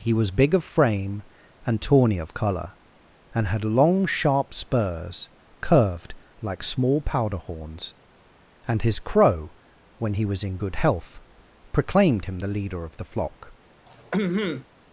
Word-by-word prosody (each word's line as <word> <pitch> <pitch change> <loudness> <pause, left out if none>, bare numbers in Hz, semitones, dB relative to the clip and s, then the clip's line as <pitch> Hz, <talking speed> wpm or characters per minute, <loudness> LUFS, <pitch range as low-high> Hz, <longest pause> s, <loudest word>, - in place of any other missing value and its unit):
He 115 +1 +1
was 110 -3 +1
big 135 - +4
of 180 - +2
frame 105 - +1 0.4
and 115 -3 -1
tawny 125 -6 +5
of 80 0 -8
color, 95 -4 -3 0.6
and 115 -1 +1
had 110 +3 -1
long, 180 +7 +5
sharp 140 -5 +2
spurs 95 -10 -3 0.3
curved 85 -4 +3 0.3
like - - -6
small 130 +4 +2
powder 115 -9 -2
horns, 80 0 -9 0.7
and 115 -2 0
his 115 -3 +3
crow 105 - +3 0.5
when 110 -3 -2
he 110 +2 0
was 100 -1 -2
in 95 -2 -5
good 95 -3 -6
health - - -1 0.5
proclaimed 155 - +3
him 95 -2 -7
the 100 +2 -5
leader 100 -4 -5
of 80 - -15
the - - -8
flock. - - -8
105 Hz, 140 wpm, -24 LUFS, 95-130 Hz, 0.7 s, tawny